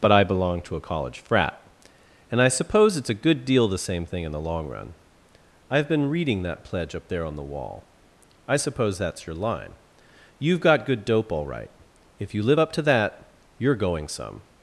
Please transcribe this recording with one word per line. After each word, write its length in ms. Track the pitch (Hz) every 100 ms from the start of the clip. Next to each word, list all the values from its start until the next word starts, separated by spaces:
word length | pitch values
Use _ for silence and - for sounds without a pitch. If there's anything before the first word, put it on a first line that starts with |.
But 100 | 104
I 120 | 101
belong 400 | 98 95 90 87
to 120 | -
a 60 | 80
college 380 | - 82 64 -
frat, 520 | - 110 78 - - _ - _ _ _ _
and 100 | 117
I 60 | 127
suppose 480 | - 170 214 214 170
it's 140 | 123
a 140 | 104
good 200 | 156 147
deal 220 | 127 127 110
the 100 | 92
same 300 | - 87 82
thing 160 | 90
in 80 | 80
the 100 | 76
long 260 | 80 82 73
run. 280 | 53 50 - _ _ _ _ _ _ _
I've 180 | 135 151
been 220 | 156 143
reading 320 | 165 156 98
that 220 | 90 -
pledge 320 | - 90 80
up 120 | 82 -
there 160 | 87
on 120 | 80
the 80 | 73
wall. 500 | 71 71 55 50 _ _ _ _ _ _ -
I 100 | 143
suppose 400 | 147 127 107 92
that's 300 | 87 - -
your 80 |
line. 380 | 80 110 92 50 - _ _ _ - - _
You've 200 | 143 180
got 280 | 170 147 113
good 180 | 123
dope 260 | 101 110 110
all 140 | 78
right. 240 | 71 58 53 _ _ _ _ _
If 160 | 101
you 80 | 104
live 180 | 110 151
up 140 | 160
to 100 | -
that, 520 | 147 123 104 - - _ _ _
you're 160 | 123
going 340 | 117 95 82 76
some. 340 | - 55 50 - _